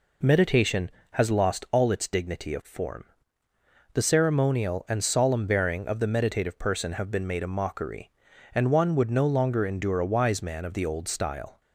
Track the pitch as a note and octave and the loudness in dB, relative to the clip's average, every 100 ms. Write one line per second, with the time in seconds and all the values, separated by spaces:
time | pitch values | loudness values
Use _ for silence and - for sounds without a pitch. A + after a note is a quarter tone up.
0 | _ _ C3 D#3+ F#3 B2+ G#2+ G2+ F2+ - | _ _ 2 4 4 4 2 -2 -4 -10
1 | _ - A2+ G#2+ F#2+ - - B2+ B2 G2 | _ 0 2 4 2 0 0 2 2 0
2 | - F#2+ F2 E2+ D#2 C#2+ - - E2+ - | -2 -4 -2 -8 -6 -8 -8 -8 -8 -8
3 | - _ _ _ _ _ _ _ _ - | -16 _ _ _ _ _ _ _ _ -2
4 | - D#3+ D#3+ D3 C3+ C3 G2+ F2+ - A2 | 2 4 4 2 2 2 -2 -4 -4 -4
5 | - B2 C3 B2 G2+ G2+ F#2 F2 G2+ A2 | 0 2 2 2 2 2 2 -2 -4 -4
6 | A2 A2+ A2+ G#2+ F2 - G#2 F#2+ F2 E2+ | -2 0 0 -2 -6 -4 -4 -2 -4 -6
7 | G2 G#2 F#2 F2 F2+ F#2+ G2 - C#2+ A1 | -4 -4 -2 -4 -4 -4 -4 -4 -8 -8
8 | - _ _ - - A#2+ B2+ D#3 E3+ D#3 | -16 _ _ -20 -6 -2 2 4 2 2
9 | A#2 A#2+ D3 C3+ C3 A#2 G2 F#2+ G2 F#2 | 2 2 2 2 0 0 -2 -2 -2 0
10 | F2+ A2+ B2 G2 E2+ D#2+ F2 F#2+ E2+ D#2 | 0 2 2 0 -4 -8 -6 -4 -4 -4
11 | E2 - E2+ C#2 - - _ | -6 -4 -4 -6 -12 -16 _